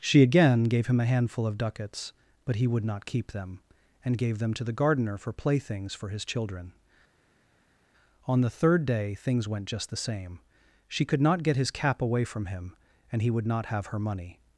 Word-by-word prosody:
She 145 -3 +9
again 130 -3 +7
gave 115 -1 +2
him 125 -1 +4
a 120 - +2
handful 120 -1 +1
of 110 0 -3
ducats, 110 -3 -6 0.3
but - - -2
he 125 +4 +1
would 120 -2 +1
not 105 -1 -5
keep 120 -4 -5
them, 95 -3 -9 0.4
and 125 -1 0
gave 115 -3 -1
them 115 -1 -1
to 120 - -5
the 120 0 -4
gardener 125 -5 +2
for 115 - -7
playthings 110 -7 -2
for 105 - -9
his 105 0 -6
children. 90 -6 -6 1.5
On 130 0 +4
the 125 - +3
third 165 - +3
day 105 -5 -1
things 120 +2 -1
went 105 -2 -5
just 105 -1 -5
the 115 - -7
same; 95 -8 -6 0.5
she 150 - 0
could 150 +1 +1
not 160 +3 +4
get 155 -3 +2
his 130 -2 +2
cap 145 -4 0
away 120 0 +1
from 110 -3 -7
him, 90 -1 -10 0.4
and 115 - 0
he 120 +2 +2
would 115 -1 -1
not 115 0 -1
have 105 -5 -4
her 110 - -6
money. 95 -5 -6
115 Hz, 205 wpm, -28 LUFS, 105-125 Hz, 1.5 s, She